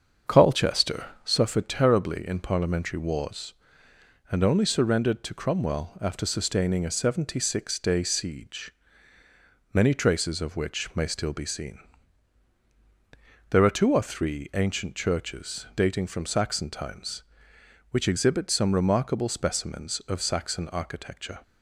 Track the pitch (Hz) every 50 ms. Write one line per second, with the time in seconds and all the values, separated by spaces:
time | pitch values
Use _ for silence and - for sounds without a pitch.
0 | _ _ _ _ _ - - 143 160 170 - - - - - - - - - -
1 | - - - - _ - - - 117 - - 110 95 - - - 135 131 120 104
2 | - 82 80 87 - - 92 90 - - 98 90 87 85 87 85 82 - - 82
3 | 80 82 80 73 71 - - - - - - _ _ _ _ _ _ - _ _
4 | - _ _ _ _ - - 90 92 101 147 202 220 - - - 127 113 113 113
5 | 117 123 110 - - - - - - 131 151 190 120 78 73 76 78 - - -
6 | 101 92 - - - - - 110 - - - 98 92 90 92 90 85 82 - -
7 | - 120 123 - 156 - - 131 - - - 107 - - - - - 95 90 90
8 | 87 - - - - 90 76 65 53 - - - - - _ _ _ _ _ _
9 | _ _ _ _ _ _ _ _ _ _ _ _ _ _ - 98 107 135 139 -
10 | - 104 85 82 - 87 80 82 85 71 - 82 65 - - - - - - 85
11 | 80 76 - - - 78 73 - 73 - - - 76 65 - - - _ _ _
12 | _ _ _ _ _ _ _ _ _ _ _ _ _ _ _ _ _ _ _ _
13 | _ _ - _ _ - - _ _ _ - 95 98 101 - - 196 254 294 -
14 | 107 - - - 82 78 76 71 71 - - 98 95 98 - - - 82 - -
15 | - 98 87 82 - - - 64 - - - - - - - - 95 95 - 101
16 | 92 - - 90 82 - - 104 104 - - - 80 73 - - 76 62 - -
17 | - - - - - _ - _ - - - - - - - _ _ _ - 123
18 | - 107 92 - - 127 165 175 - - - - 107 98 95 92 90 95 98 117
19 | 131 - 139 120 120 117 - - - 85 - - - - 76 76 78 82 - -
20 | - - 95 90 - - 95 85 - - - - 85 - - 87 82 - - -
21 | - - - _ - - - - - _ _ _